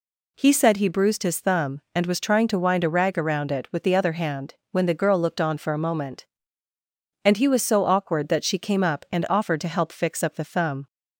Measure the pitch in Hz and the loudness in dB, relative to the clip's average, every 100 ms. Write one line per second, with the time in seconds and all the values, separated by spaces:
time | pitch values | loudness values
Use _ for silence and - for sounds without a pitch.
0 | _ _ _ _ 277 285 233 202 196 190 | _ _ _ _ 2 4 4 4 0 2
1 | 196 214 180 - - 180 143 139 _ 175 | 0 0 -4 -2 -2 0 -2 -6 _ -4
2 | 175 180 - 214 226 190 180 180 170 170 | -2 -4 0 2 2 0 0 2 2 2
3 | 190 180 156 151 143 139 - 170 185 185 | 0 0 -2 -2 -2 -4 -4 -4 0 2
4 | 185 160 160 139 135 _ _ 180 180 160 | 0 -2 -4 -6 -10 _ _ 0 0 2
5 | 202 190 165 - 160 151 - 151 165 160 | 2 2 0 -2 -2 -2 -4 -2 -2 -4
6 | 139 123 _ _ _ _ _ _ _ _ | -6 -12 _ _ _ _ _ _ _ _
7 | _ _ 202 202 277 254 - 208 - 190 | _ _ 2 4 2 2 2 2 2 0
8 | - 156 147 160 - 185 - 196 180 147 | 0 -4 0 -2 0 -4 0 0 0 -2
9 | - 175 170 196 - 156 170 170 165 - | -4 -4 0 -2 0 -4 -2 -4 -4 -4
10 | 165 - 160 - 151 185 165 135 139 _ | -4 -2 -4 -4 -6 -2 -2 -4 -12 _
11 | _ | _